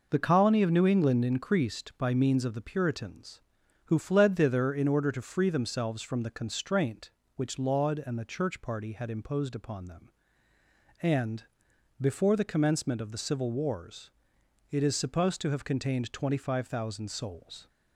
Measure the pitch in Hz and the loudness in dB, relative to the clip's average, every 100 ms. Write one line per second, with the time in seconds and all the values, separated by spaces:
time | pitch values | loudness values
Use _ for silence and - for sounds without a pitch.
0 | _ 143 - 180 208 214 190 170 185 196 | _ -2 4 6 6 6 4 6 6 6
1 | 143 123 123 131 - 202 117 - - _ | 6 4 2 0 0 0 2 -4 -14 _
2 | 127 127 135 131 123 113 - 190 175 - | 0 2 4 2 0 -6 -6 -2 0 -2
3 | 101 82 - - _ _ _ _ _ 160 | -10 -14 -20 -20 _ _ _ _ _ 0
4 | - 190 208 180 147 123 131 139 143 147 | 4 4 6 4 2 2 0 0 2 2
5 | 143 131 - - 190 160 117 - 113 110 | 0 -4 -6 0 0 0 -2 -4 -4 -6
6 | - 123 113 - 113 - - 196 131 104 | -6 -4 -4 -6 -8 -8 -2 0 0 -6
7 | - _ _ - 127 - 131 139 147 151 | -20 _ _ -8 -6 -4 -2 0 0 -2
8 | 127 117 110 - 180 - - 113 110 107 | -6 -6 -8 -4 -4 -4 -8 -6 -8 -8
9 | 117 110 - 143 139 117 - 101 90 82 | -6 -6 -4 -4 -4 -8 -10 -10 -10 -16
10 | - _ _ _ _ _ _ _ _ _ | -20 _ _ _ _ _ _ _ _ _
11 | 170 143 113 110 - _ _ _ _ _ | 0 0 0 -6 -10 _ _ _ _ _
12 | 135 - 196 208 202 156 151 160 - 117 | -2 2 2 2 0 2 2 2 -2 -4
13 | 107 110 - 139 123 120 151 95 87 - | -6 -8 -4 -2 -2 -2 -2 -4 -8 -20
14 | - _ _ _ _ _ _ 143 143 135 | -20 _ _ _ _ _ _ 0 0 0
15 | 135 170 185 - 156 139 - 135 135 127 | -2 0 0 0 -2 -4 -2 -2 0 -2
16 | 120 - 139 135 - 131 120 123 110 104 | -4 -4 -2 -2 -2 -4 -2 -4 -4 -6
17 | 104 - 107 82 - - - _ _ | -8 -8 -8 -10 -16 -20 -20 _ _